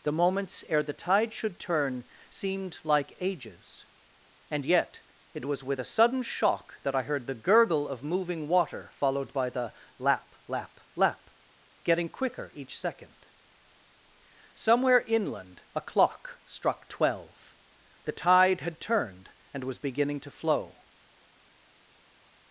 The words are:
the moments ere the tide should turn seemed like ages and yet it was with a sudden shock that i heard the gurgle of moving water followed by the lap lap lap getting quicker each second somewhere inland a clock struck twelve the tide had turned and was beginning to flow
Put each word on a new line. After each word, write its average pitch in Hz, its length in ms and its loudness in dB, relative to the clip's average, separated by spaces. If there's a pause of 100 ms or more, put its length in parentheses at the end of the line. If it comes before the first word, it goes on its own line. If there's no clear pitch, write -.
the 147 80 0
moments 180 560 0
ere 151 160 2
the 147 100 -4
tide 208 380 0
should 208 280 -4
turn 135 460 -2 (220)
seemed 190 560 -4
like 151 360 2
ages 147 680 -6 (640)
and 147 160 -2
yet 160 380 0 (320)
it 135 100 -6
was 143 180 -2
with 131 160 -4
a - 160 0
sudden 233 280 4
shock - 640 -2
that 135 120 -2
i 131 60 0
heard 131 240 -2
the 131 80 -4
gurgle 175 520 2
of 127 160 -8
moving 165 460 -4
water 151 440 0
followed 139 420 0
by 127 160 0
the 120 240 -6 (240)
lap 131 380 0 (120)
lap 127 320 -6 (160)
lap 170 340 0 (540)
getting 170 240 0
quicker 123 460 -6
each 143 240 -8
second - 480 -8 (1300)
somewhere 247 520 4
inland 120 580 -2 (100)
a 151 60 -2
clock - 640 0
struck - 420 -4
twelve - 680 -4 (480)
the 151 80 -2
tide 185 480 4
had 156 200 -8
turned 104 500 -2 (220)
and 131 120 -6
was 127 140 -4
beginning 143 420 -2
to 139 100 -12
flow 120 520 -2 (1700)